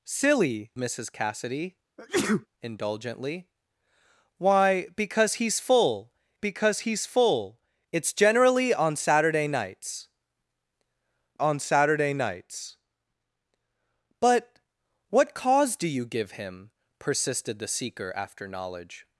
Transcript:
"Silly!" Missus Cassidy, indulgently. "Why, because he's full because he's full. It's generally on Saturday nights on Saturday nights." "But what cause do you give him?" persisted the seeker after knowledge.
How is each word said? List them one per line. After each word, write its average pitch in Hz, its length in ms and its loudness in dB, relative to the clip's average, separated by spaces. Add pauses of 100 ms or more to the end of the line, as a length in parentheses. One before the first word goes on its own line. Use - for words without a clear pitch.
"Silly!" 160 720 0
Missus 123 320 -6
Cassidy, 123 680 -6 (840)
indulgently. 113 880 -8 (880)
"Why, 190 580 2
because 214 400 0
he's 226 240 -2
full 147 540 2 (260)
because 208 420 0
he's 220 240 -4
full. 135 560 0 (320)
It's - 200 -2
generally 254 600 4
on 156 220 0
Saturday 156 500 2
nights 113 600 -6 (1300)
on 147 240 0
Saturday 147 520 2
nights." 113 640 -6 (1400)
"But 240 380 2 (500)
what 285 260 2
cause 262 420 2
do 170 100 -4
you 131 180 -2
give 110 280 -4
him?" 95 400 -12 (260)
persisted 127 600 -4
the 107 80 -8
seeker 107 480 -8
after 98 320 -10
knowledge. 92 600 -12 (120)